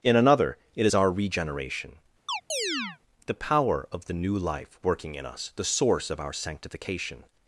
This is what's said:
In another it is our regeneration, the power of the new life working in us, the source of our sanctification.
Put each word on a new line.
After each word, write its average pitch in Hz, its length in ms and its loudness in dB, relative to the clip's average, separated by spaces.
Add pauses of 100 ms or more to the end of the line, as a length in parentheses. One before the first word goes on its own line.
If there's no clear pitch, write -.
In 120 120 6
another 117 420 6 (180)
it 110 120 2
is 104 100 6
our 95 160 6
regeneration, 78 840 -4 (1300)
the 113 80 -4
power 123 560 0
of 87 140 -10
the - 80 -8
new 92 260 0
life 78 460 -6
working 82 300 -2
in 69 100 -10
us, - 320 -12
the 98 80 -6
source 101 460 0
of 76 100 -4
our 71 140 -6
sanctification. - 880 -8 (240)